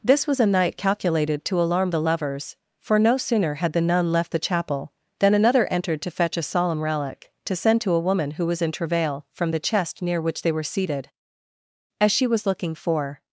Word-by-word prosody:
This 280 Hz, +3 st, +5 dB
was 285 Hz, -3 st, 0 dB
a 230 Hz, -, +5 dB
night 185 Hz, -3 st, +2 dB
calculated 160 Hz, -7 st, 0 dB
to 180 Hz, -3 st, +1 dB
alarm 180 Hz, +2 st, +1 dB
the 165 Hz, -2 st, 0 dB
lovers; 155 Hz, -3 st, -2 dB, 0.2 s
for 215 Hz, -, +1 dB
no 225 Hz, +4 st, +5 dB
sooner 210 Hz, -, 0 dB
had 165 Hz, 0 st, -2 dB
the 170 Hz, -, +2 dB
nun 170 Hz, 0 st, +2 dB
left 170 Hz, 0 st, 0 dB
the 165 Hz, -, 0 dB
chapel, 155 Hz, -5 st, -3 dB, 0.2 s
than 200 Hz, +1 st, +5 dB
another 230 Hz, +4 st, +5 dB
entered 175 Hz, -4 st, -2 dB
to 180 Hz, -, -5 dB
fetch 170 Hz, 0 st, -1 dB
a -, -, -1 dB
solemn 170 Hz, 0 st, -1 dB
relic, 155 Hz, -3 st, -4 dB
to 190 Hz, -, -2 dB
send 225 Hz, +5 st, +2 dB
to 195 Hz, -6 st, 0 dB
a 165 Hz, -, +3 dB
woman 170 Hz, -4 st, 0 dB
who 170 Hz, +2 st, -3 dB
was 170 Hz, 0 st, -2 dB
in 160 Hz, -1 st, 0 dB
travail, 160 Hz, -4 st, -2 dB
from 170 Hz, -2 st, -3 dB
the 160 Hz, -1 st, -1 dB
chest 190 Hz, 0 st, -1 dB
near 175 Hz, -2 st, -1 dB
which 165 Hz, 0 st, -2 dB
they 165 Hz, -, +1 dB
were 155 Hz, 0 st, -3 dB
seated. 150 Hz, -5 st, -3 dB, 0.9 s
As 210 Hz, -1 st, +5 dB
she 255 Hz, -, +3 dB
was 230 Hz, -3 st, 0 dB
looking 180 Hz, -4 st, -1 dB
for 145 Hz, -4 st, -3 dB
170 Hz, 215 wpm, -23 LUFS, 160-195 Hz, 0.9 s, This